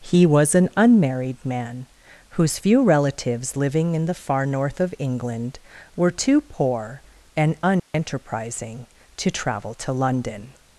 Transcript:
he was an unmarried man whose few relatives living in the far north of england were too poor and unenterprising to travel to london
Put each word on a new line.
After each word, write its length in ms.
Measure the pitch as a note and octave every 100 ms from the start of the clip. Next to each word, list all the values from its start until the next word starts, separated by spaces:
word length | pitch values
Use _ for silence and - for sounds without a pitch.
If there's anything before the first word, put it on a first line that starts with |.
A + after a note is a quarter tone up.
he 240 | - F3+
was 300 | F3 D3 D3
an 140 | F3+ F3+
unmarried 640 | - A#3 A#3 C#3 C3 C3 B2+
man 400 | C3+ B2+ - B2 C3 _ - - _
whose 280 | - D#3+ -
few 240 | F#3+ A#3+
relatives 720 | A#3+ D3 C#3+ - B2+ A#2+ B2+ C#3
living 380 | C#3 D3+ E3+
in 120 | D#3+ E3
the 80 |
far 320 | F3 - C3+ C#3
north 340 | C3+ C#3 -
of 140 | F3+ -
england 640 | C#3 B2 A#2+ A#2 A#2+ - - - - -
were 140 | F3
too 300 | F3 - D4
poor 640 | - - C3+ A#2+ A2 C3+ - - _ -
and 240 | D#3 D#3
unenterprising 1200 | F3+ F#3+ - D#3 E3 C3+ - A2 A2+ - A2+ A#2+ B2 _ _ -
to 120 | F#3
travel 440 | - - G#2 G#2
to 180 | A2+ -
london 640 | C3 C3 B2+ A#2+ G#2 G2+ - _